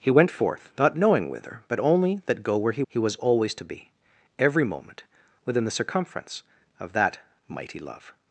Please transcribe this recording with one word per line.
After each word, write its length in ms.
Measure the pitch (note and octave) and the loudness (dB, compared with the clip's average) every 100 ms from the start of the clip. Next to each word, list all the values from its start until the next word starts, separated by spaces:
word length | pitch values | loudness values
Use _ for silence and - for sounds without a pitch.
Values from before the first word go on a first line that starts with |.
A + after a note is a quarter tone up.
He 80 | - | 6
went 220 | C3+ - | 6 4
forth, 400 | - G2+ - - - | 2 -2 -2 -12 0
not 180 | C#3+ D#3 | 0 2
knowing 320 | G#3+ D3+ D2 | 2 2 0
whither, 320 | C2 - A2+ _ | -10 -14 -20 _
but 120 | A2+ | 0
only 440 | C3+ F3 F#3 G3 | 2 4 2 -2
that 160 | - A#2 | -4 -4
go 160 | G#2+ G#2 | 0 0
where 160 | A2 | 0
he 80 | A#2 C3+ | -2 -4
he 80 | A#2+ | -2
was 200 | A2 - | -2 0
always 360 | B2 A#2+ A2 | 2 2 2
to 100 | - | -4
be, 260 | D#2 D2+ - _ _ _ _ - | -12 -14 -16 _ _ _ _ 0
every 260 | C3+ D3+ | 0 2
moment, 380 | B2+ D2+ - - - _ _ _ | 0 -4 -12 -20 -20 _ _ _
within 200 | - A#2+ | -2 -2
the 140 | A2+ - | -2 -2
circumference 640 | A#2+ F#3 F3 - - - _ _ _ _ | -2 -2 -4 -10 -12 -18 _ _ _ _
of 140 | F2+ | -6
that 260 | G#2 G2 - _ _ _ | 0 0 -2 _ _ _
mighty 320 | C2+ C2 - | -12 -12 -14
Love. 360 | D2 A1+ - _ _ | -14 -16 -20 _ _